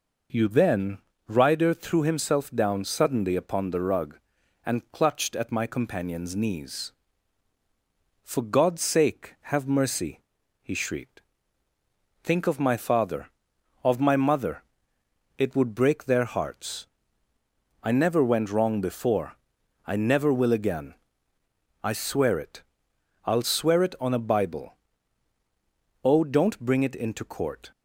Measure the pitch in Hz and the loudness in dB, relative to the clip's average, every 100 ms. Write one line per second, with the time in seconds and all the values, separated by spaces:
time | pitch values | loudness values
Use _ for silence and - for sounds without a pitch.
0 | _ _ _ 117 110 117 180 107 98 98 | _ _ _ 0 2 4 4 2 -2 -8
1 | _ _ - 110 135 156 165 165 - 170 | _ _ -2 4 4 4 2 0 0 0
2 | 151 160 - 147 - 117 104 98 95 - | 2 -2 0 -2 0 -2 0 0 -4 0
3 | 147 127 92 90 - 101 95 87 92 95 | 0 2 0 -2 -2 -4 -2 -2 0 -2
4 | 76 - _ _ _ _ - 117 _ - | -2 -12 _ _ _ _ -4 -4 _ 0
5 | 156 - - - 117 113 113 127 117 92 | 0 0 -6 -6 -4 -4 -2 -4 -4 -4
6 | 90 85 87 95 110 85 67 - - _ | -6 -6 -6 -4 -2 -4 -8 -12 -12 _
7 | _ _ _ _ _ _ _ _ _ _ | _ _ _ _ _ _ _ _ _ _
8 | _ _ - - 113 120 170 170 - 165 | _ _ -6 -4 0 2 2 0 0 2
9 | 143 - - _ - 143 135 139 135 - | 2 0 -20 _ -4 -4 0 0 0 -2
10 | 80 - _ _ _ _ - 95 - 73 | -6 -8 _ _ _ _ -8 -6 -4 -8
11 | - - _ _ _ _ _ _ _ _ | -10 -20 _ _ _ _ _ _ _ _
12 | _ _ - 175 175 143 135 117 - 117 | _ _ -2 0 0 0 0 0 2 0
13 | 101 73 - _ _ _ _ _ 127 123 | 0 -6 -10 _ _ _ _ _ 0 2
14 | 143 139 135 147 98 73 _ _ _ _ | 2 2 2 0 -2 -8 _ _ _ _
15 | _ _ _ _ 131 135 123 104 131 151 | _ _ _ _ -2 0 -2 2 2 2
16 | - 123 120 95 73 - - - - _ | 0 0 0 -4 -4 -8 -12 -12 -14 _
17 | _ _ _ _ _ _ _ _ 113 123 | _ _ _ _ _ _ _ _ -2 2
18 | 175 165 127 117 104 107 113 107 92 - | 2 2 4 2 2 0 0 0 -4 -2
19 | 123 101 71 - _ _ _ _ - 104 | 0 0 -2 -14 _ _ _ _ -6 -2
20 | 110 139 147 123 123 113 101 82 71 - | 2 2 2 2 2 2 0 -4 -8 -20
21 | _ _ _ _ _ _ _ _ 101 110 | _ _ _ _ _ _ _ _ -6 -6
22 | - 139 131 85 69 - _ _ _ _ | -4 0 2 0 -4 -18 _ _ _ _
23 | _ _ - 117 120 - 151 170 180 - | _ _ -2 -2 0 0 2 2 0 -2
24 | 127 123 110 107 95 78 64 _ _ _ | -2 -2 2 2 2 -4 -12 _ _ _
25 | _ _ _ _ _ _ _ _ _ _ | _ _ _ _ _ _ _ _ _ _
26 | 127 156 156 143 190 - 120 131 135 - | 2 4 4 2 2 0 0 2 0 -2
27 | 117 107 - - 80 67 - _ | -6 -6 -12 -6 -6 -6 -18 _